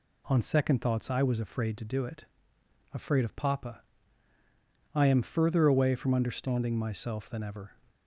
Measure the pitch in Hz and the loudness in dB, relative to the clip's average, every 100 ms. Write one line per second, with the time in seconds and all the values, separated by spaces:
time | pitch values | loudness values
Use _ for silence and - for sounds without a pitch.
0 | _ _ - 135 - 156 - 131 123 113 | _ _ 0 0 2 0 2 0 0 -2
1 | - 127 135 113 110 - 113 110 110 131 | -2 0 0 0 -4 -4 -4 -4 -4 -4
2 | 123 160 - _ _ _ _ _ _ - | -4 -10 -20 _ _ _ _ _ _ -12
3 | - 139 117 - 139 139 120 113 _ _ | 0 0 0 -2 -4 -2 -6 -14 _ _
4 | _ _ _ _ _ _ _ _ _ 151 | _ _ _ _ _ _ _ _ _ 2
5 | 143 131 - - 160 165 151 135 131 127 | 4 4 2 0 2 4 4 4 2 0
6 | 135 127 123 - - 123 120 117 110 101 | 0 2 0 -4 -4 -2 0 -2 -2 -4
7 | 120 107 - 113 107 104 98 _ _ _ | -4 -6 -6 -6 -6 -8 -14 _ _ _